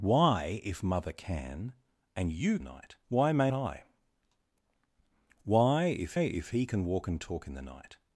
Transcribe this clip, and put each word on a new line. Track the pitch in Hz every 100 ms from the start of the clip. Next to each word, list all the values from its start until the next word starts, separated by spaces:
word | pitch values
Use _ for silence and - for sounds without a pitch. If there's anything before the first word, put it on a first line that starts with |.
Why, | 98 131 170 98 76 104
if | 104 90
mother | 92 90 82
can, | - - 82 65 69 117 - _ _ _
and | - 87
you | 80 180 214
night, | 65 65 - - _
why | 123 147
may | 151 135
I? | 131 120 67 - _ _ _ _ _ _ _ _ _ _ _ _ _ _ _
Why, | - 110 123 147
if | 175 98 87 175
if | 151 - -
he | 117 127
can | 104
walk | 87 92 -
and | 82
talk | - 85 -
in |
the | 67
night... | 67 65 - - _